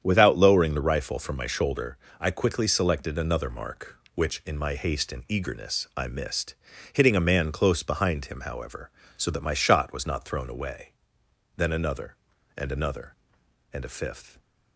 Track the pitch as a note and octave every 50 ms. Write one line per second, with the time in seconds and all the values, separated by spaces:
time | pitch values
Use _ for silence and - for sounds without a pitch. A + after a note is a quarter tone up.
0 | _ F#2 F2+ G#2+ G#2 G2+ C#2+ F2 G2 G2 G2+ F#2 E2 D#2 D2 D2 C#2 D#2 D#2 D2+
1 | C#2 - B1+ B1+ - - C#2 C2 B1 A1+ - - D2+ C#2 C2 B1 B1 B1 A#1+ _
2 | _ - - - - F#2 F#2 - - A#2 - - A2+ G#2+ - - F#2 F2+ E2 C#2+
3 | - D#2+ D2 E2 D#2+ E2 E2+ D2 C2+ B1 A#1+ A1 A1 A#1+ - _ - - - _
4 | _ - _ - D#2+ D2+ - - _ - D2+ D2 D2 D2 D2 D2 - F2 D#2 C#2+
5 | - - C#2 B1 - - G#2+ G2+ F2+ - A1 G#1+ G#1+ G1+ - - - _ _ C2
6 | C2 B1 A#1+ C#2 B1+ - - - - - - _ _ - - - - - _ -
7 | C3+ C3 G#2 F#2+ E2+ E2+ F#2 F2+ D#2 D#2 D2 - G#2 F#2+ E2+ - - - C#2+ -
8 | G2 F#2 D#2+ C#2 C2 - A#1+ B1 - B1 A#1+ A#1+ A#1 G#1+ - - - - _ _
9 | - - _ - - - D2 C#2+ C#2+ D2+ D2+ - - - G2+ D2+ C2+ - - C2
10 | - D#2 C2+ A#1+ - - - C#2 B1+ B1 A#1 B1+ C#2+ C2+ - - - - _ _
11 | _ _ _ _ _ _ _ _ _ _ _ - F2 D#2+ D#2+ E2 D#2+ D#2 - -
12 | - - - _ _ _ _ _ _ _ _ - C#2+ C2+ C2+ C#2 D#2 D2 C2+ A#1+
13 | A#1+ - _ _ _ _ _ _ _ _ _ _ _ _ - D#2+ D2+ - - -
14 | D#2+ B1 B1 - - - - - _ _ _ _ _ _ _